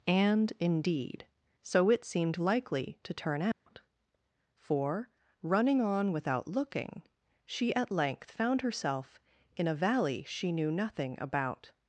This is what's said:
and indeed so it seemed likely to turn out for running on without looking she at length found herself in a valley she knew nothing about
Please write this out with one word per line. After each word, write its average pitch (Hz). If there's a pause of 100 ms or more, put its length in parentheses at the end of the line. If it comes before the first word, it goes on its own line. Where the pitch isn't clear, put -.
and 208
indeed 165 (360)
so 185
it 233
seemed 165
likely 175
to -
turn 151
out - (760)
for 151 (320)
running 233
on 202
without 147
looking - (440)
she -
at 247
length 147
found 254
herself 143 (380)
in 170
a 156
valley 170
she -
knew 156
nothing 165
about 135 (160)